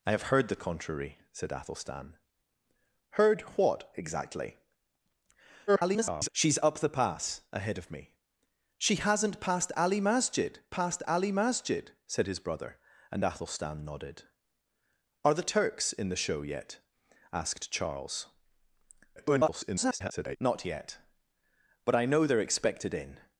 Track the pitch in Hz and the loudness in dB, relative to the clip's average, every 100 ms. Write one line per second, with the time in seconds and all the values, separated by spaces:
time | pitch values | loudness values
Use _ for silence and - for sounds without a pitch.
0 | - 104 - 135 113 98 - 82 - 76 | 2 0 4 2 4 -2 -4 -6 -4 -4
1 | 71 - _ - 92 69 - 69 - 67 | -6 -10 _ -8 -6 -6 -8 -10 -8 -10
2 | 67 82 _ _ _ _ _ _ _ _ | -12 -18 _ _ _ _ _ _ _ _
3 | _ - 214 214 - - 175 - - - | _ 4 4 4 -2 2 2 2 -6 -10
4 | 78 80 - - 60 - _ _ _ _ | -4 -4 -4 -6 -8 -10 _ _ _ _
5 | _ _ _ _ - - - 196 180 208 | _ _ _ _ -20 -8 4 4 4 2
6 | 220 80 - - 160 131 151 147 147 135 | 0 -2 -2 2 4 4 2 2 -2 2
7 | 113 78 - - _ 104 101 92 - 73 | 0 0 -6 -8 _ -6 -4 -4 -6 -14
8 | 71 _ _ _ _ _ _ _ - 202 | -14 _ _ _ _ _ _ _ 0 2
9 | 208 208 220 - - 180 - - 175 208 | 2 2 0 -2 -2 0 -2 0 2 4
10 | 202 240 240 - 90 - _ - 175 165 | 4 2 2 0 -2 -4 _ -2 -2 -2
11 | - 175 202 196 233 240 - 92 - _ | -2 0 2 2 2 0 -2 -2 -4 _
12 | - - 95 90 90 78 60 - _ - | -6 0 0 -2 -4 -6 -8 -14 _ -20
13 | - 98 95 - 82 - 78 76 76 71 | -8 -2 0 -2 -10 -6 -6 -6 -10 -10
14 | 69 - - _ _ _ _ _ _ _ | -10 -14 -20 _ _ _ _ _ _ _
15 | _ _ 147 156 175 214 190 - - - | _ _ 2 2 0 2 0 0 -4 -2
16 | 98 90 - 78 73 71 - - _ _ | -4 -2 -2 -2 -4 -8 -10 -20 _ _
17 | _ _ _ 85 82 - - - 87 71 | _ _ _ -6 -4 -6 -8 -4 -4 -4
18 | 67 - - _ _ _ _ _ _ - | -8 -10 -10 _ _ _ _ _ _ -20
19 | _ - - 139 151 - - 185 254 - | _ -6 2 4 4 0 -4 0 0 -2
20 | - - 73 - 127 - 90 76 - - | -6 -4 -6 -2 -2 0 -4 -6 -8 -18
21 | _ _ _ _ _ _ _ _ - 120 | _ _ _ _ _ _ _ _ 2 2
22 | 120 151 156 117 92 - - - 95 80 | 4 4 6 4 2 2 2 0 -4 -4
23 | 69 69 _ | -6 -14 _